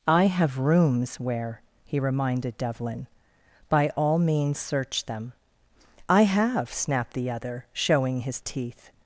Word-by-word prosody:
"I 170 +5 +6
have 170 -8 +1
rooms 130 -4 +3
where," 115 -2 -5 0.2
he 145 - -2
reminded 130 -3 -1
Devlin, 120 -2 -6 0.6
"by 150 -1 +4
all 150 +2 +1
means 150 -4 +1
search 135 -4 -2
them." 115 +2 -8 0.8
"I 190 +4 +8
have," 210 - +1
snapped 130 -5 -1
the 125 -1 -3
other, 120 +1 -7
showing 130 -5 +2
his 130 0 -6
teeth. 120 -3 -8
130 Hz, 135 wpm, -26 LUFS, 125-155 Hz, 0.8 s, I